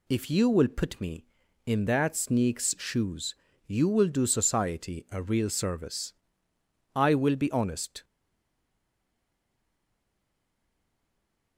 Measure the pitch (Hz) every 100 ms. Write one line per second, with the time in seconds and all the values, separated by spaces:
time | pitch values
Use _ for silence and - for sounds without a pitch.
0 | _ 127 - 160 240 208 - - - -
1 | 90 82 _ _ _ _ - 110 101 127
2 | 156 - - 120 123 120 - - - 123
3 | 101 80 - - _ _ - 104 175 214
4 | 196 139 123 - - 117 95 85 - 82
5 | - 95 90 113 104 - 98 85 78 -
6 | - _ _ _ _ _ _ _ _ 135
7 | 143 147 139 139 143 131 98 78 - -
8 | _ _ _ _ _ _ _ _ _ _
9 | _ _ _ _ _ _ _ _ _ _
10 | _ _ _ _ _ _ _ _ _ _
11 | _ _ _ _ _